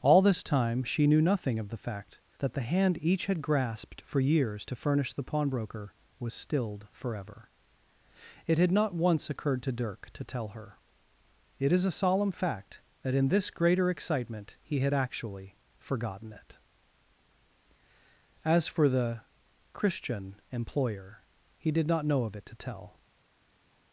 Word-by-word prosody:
All 155 +8 +9
this 200 -3 +5
time 125 -4 +1
she 145 +4 +3
knew 155 +1 +7
nothing 160 - +2
of 105 -2 -6
the 115 - -6
fact 100 -1 -9 0.2
that 135 -4 -1
the 140 - -2
hand 180 +7 +2
each 175 +3 +2
had 195 -5 0
grasped 130 -7 -1
for 140 - -1
years 130 -7 +2
to 125 - -5
furnish 145 +2 0
the 140 - -5
pawnbroker 125 -8 -3 0.3
was 120 -1 -4
stilled 105 -7 -2
forever. 110 -2 -8 1.0
It 165 -1 +3
had 175 +1 +5
not 205 -1 +3
once 170 -2 +2
occurred 140 -3 -1
to 130 - -1
Dirk 115 -5 -6
to - - -8
tell 115 -4 -6
her. 110 0 -14 0.8
It 140 +5 +3
is 180 0 +5
a 190 - +2
solemn 195 +3 +2
fact 135 - -4 0.2
that 130 0 -1
in 135 0 +4
this 195 +6 +2
greater 180 +2 +3
excitement 125 - -3
he 150 -3 -2
had 140 +2 +2
actually 105 -8 -3 0.2
forgotten 110 -4 -5
it! 105 - -18 1.9
As 160 0 +4
for 150 -3 +4
the 120 -4 0 0.5
"Christian 105 - -2
employer," 115 -5 -4 0.3
he 155 - -1
did 160 -1 +2
not 165 -2 +1
know 145 -4 +3
of 110 -2 -6
it 105 - -13
to - - -14
tell. - - -9
135 Hz, 155 wpm, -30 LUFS, 115-160 Hz, 1.9 s, All